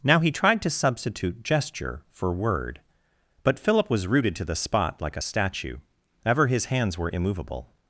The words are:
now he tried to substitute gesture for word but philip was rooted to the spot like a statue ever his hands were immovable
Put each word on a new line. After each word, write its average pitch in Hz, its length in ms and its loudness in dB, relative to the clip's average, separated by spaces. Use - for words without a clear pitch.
now 147 160 4
he 160 120 2
tried 208 320 2
to - 60 0
substitute 117 720 -2
gesture 71 580 -2
for 92 200 -2
word 87 480 -2
but 135 160 2
philip 214 320 2
was 98 180 2
rooted 113 300 2
to 92 80 -4
the 80 100 -2
spot - 460 -2
like 73 160 -4
a 76 60 -6
statue 95 580 -4
ever 127 240 4
his 123 180 0
hands 117 320 0
were 85 140 -2
immovable 87 560 -4